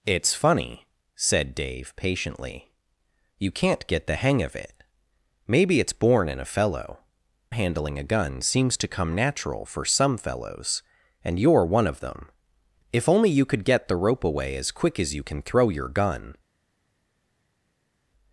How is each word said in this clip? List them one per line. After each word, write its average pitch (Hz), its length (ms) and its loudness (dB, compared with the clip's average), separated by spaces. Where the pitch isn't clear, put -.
"It's 90 260 0
funny," 135 540 0
said 73 380 0
Dave, 65 420 -8
patiently, - 760 -6
"you 98 140 -2
can't - 340 -2
get - 220 -2
the 78 80 -2
hang 131 260 2
of 73 140 -6
it. - 180 -12
Maybe 165 320 4
it's - 220 -2
born 110 260 4
in 67 120 -6
a 67 120 -10
fellow. 98 500 -2
Handling 78 500 -2
a 71 40 -6
gun 73 400 -2
seems 127 340 2
to - 120 -4
come 82 260 -2
natural 87 500 -4
for - 220 -8
some 135 320 2
fellows, 58 640 -8
and 87 160 -2
you're 123 260 6
one 98 220 2
of 73 160 -4
them. - 300 -12
If 120 160 2
only 202 220 6
you 139 140 4
could 107 200 -2
get 127 220 2
the 92 100 0
rope 101 280 2
away 67 320 -2
as 65 160 -6
quick - 260 0
as 73 160 -2
you 71 80 -6
can 73 200 -8
throw 120 260 2
your 69 200 -4
gun!" 67 460 -2